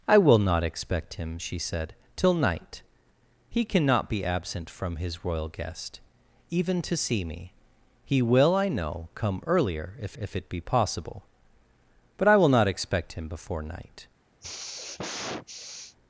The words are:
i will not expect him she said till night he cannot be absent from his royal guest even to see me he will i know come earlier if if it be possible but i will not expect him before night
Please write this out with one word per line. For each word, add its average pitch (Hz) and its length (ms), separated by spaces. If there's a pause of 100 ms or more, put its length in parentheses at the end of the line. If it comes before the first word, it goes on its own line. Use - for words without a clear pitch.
i 214 100
will 151 220
not 90 240
expect - 520
him 82 220
she 85 220
said 80 340 (220)
till 185 180
night 127 500 (680)
he 233 160
cannot 139 440
be 98 160
absent 87 440
from 87 260
his 82 280
royal 80 240
guest - 520 (500)
even 180 320
to 170 160
see 107 260
me 85 300 (500)
he 135 180
will 131 340
i 196 120
know 82 460
come 98 320
earlier 95 540
if 104 180
if 104 180
it 92 140
be 90 100
possible - 640 (920)
but 190 100
i 214 80
will 175 140
not 117 180
expect - 460
him 82 140
before 82 340
night - 460 (2000)